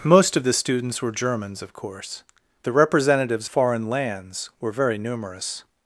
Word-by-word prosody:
Most 185 +4 +7
of 165 - +2
the 125 -1 +2
students 125 -1 0
were 120 - -2
Germans, 105 -4 -4
of - - -14
course, - - -11 0.4
the 125 - -2
representatives 140 -6 +3
foreign 120 -4 0
lands 100 -8 -5
were 115 -2 -4
very 125 -4 0
numerous. 105 -4 -7
125 Hz, 155 wpm, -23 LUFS, 110-135 Hz, 0.4 s, Most